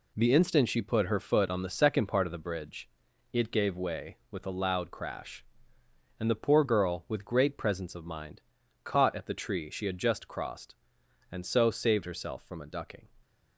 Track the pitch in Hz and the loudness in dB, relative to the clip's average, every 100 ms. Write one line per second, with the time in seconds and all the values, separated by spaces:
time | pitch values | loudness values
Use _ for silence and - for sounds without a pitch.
0 | _ - 117 139 165 151 120 117 107 117 | _ 0 4 6 6 4 4 0 0 0
1 | 92 104 - 113 95 92 92 - 147 143 | 2 -2 2 2 2 0 -4 2 4 4
2 | 104 98 90 82 85 82 76 - - _ | 0 0 -2 -4 -6 -6 -8 -14 -16 _
3 | _ _ _ 120 113 110 101 90 90 78 | _ _ _ -4 0 0 0 0 -4 -4
4 | 78 - _ 95 98 92 92 92 87 - | -8 -16 _ -8 -6 -2 0 -2 -4 -8
5 | 80 58 - - - - - _ _ _ | -8 -8 -12 -18 -20 -20 -20 _ _ _
6 | _ _ 113 110 - 151 131 110 92 87 | _ _ -2 -2 4 4 6 2 2 0
7 | - 107 - 120 143 - 107 92 90 87 | -4 -6 0 2 2 2 -2 0 -4 -8
8 | 82 80 76 - _ _ _ _ - 143 | -8 -8 -8 -14 _ _ _ _ -2 2
9 | 131 - - 95 - 95 76 - 101 90 | 2 2 -6 -6 -2 -4 -4 -4 -4 0
10 | 117 110 - - 69 58 - _ _ _ | 0 0 -6 -6 -6 -8 -16 _ _ _
11 | _ _ _ 92 90 123 117 - 120 107 | _ _ _ -8 0 4 4 2 2 2
12 | 92 85 - 65 - 85 76 85 78 - | 0 -8 -8 -8 -10 -12 -8 -8 -8 -16
13 | - - _ _ _ | -20 -20 _ _ _